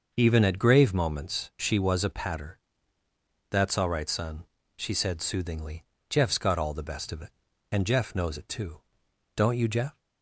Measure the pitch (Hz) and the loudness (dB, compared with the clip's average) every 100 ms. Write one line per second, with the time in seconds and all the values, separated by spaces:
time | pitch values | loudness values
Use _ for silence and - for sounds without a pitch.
0 | _ - 117 117 101 92 117 135 131 90 | _ 2 4 6 4 4 6 6 6 4
1 | 82 76 82 - - - - 107 95 92 | 0 -4 -6 -10 -10 -8 -2 0 2 2
2 | 98 - 113 80 76 - _ _ _ _ | 0 -4 -6 -6 -10 -16 _ _ _ _
3 | _ _ _ _ _ 101 98 - 90 82 | _ _ _ _ _ 0 0 0 -2 -2
4 | 76 - 82 78 - _ _ - - 101 | -4 -6 -6 -10 -14 _ _ -14 -6 -4
5 | 98 87 - 98 85 80 78 80 _ _ | -2 -4 -4 -4 -4 -6 -8 -12 _ _
6 | _ 151 123 - 98 82 78 76 78 73 | _ 0 0 0 0 0 -2 -4 -8 -10
7 | - 78 78 _ _ _ _ 104 92 120 | -10 -10 -12 _ _ _ _ -2 2 0
8 | 110 90 87 76 - - 85 82 _ _ | 0 -2 -2 -4 -10 -8 -8 -10 _ _
9 | _ _ _ - 107 120 113 113 135 _ | _ _ _ 0 2 2 0 0 -4 _
10 | _ _ | _ _